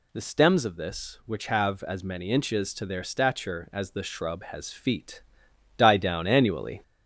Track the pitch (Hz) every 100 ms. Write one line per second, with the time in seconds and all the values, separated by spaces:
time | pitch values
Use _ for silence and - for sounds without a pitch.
0 | _ 113 - - 156 185 113 82 80 -
1 | - - - 107 - 110 101 98 - 95
2 | 95 90 90 131 - 107 98 - 98 92
3 | 87 - 135 - - 85 85 101 95 101
4 | 90 - 82 87 - 78 - - - 104
5 | - - - _ _ _ _ - 113 104
6 | 90 85 87 135 117 78 53 104 _ _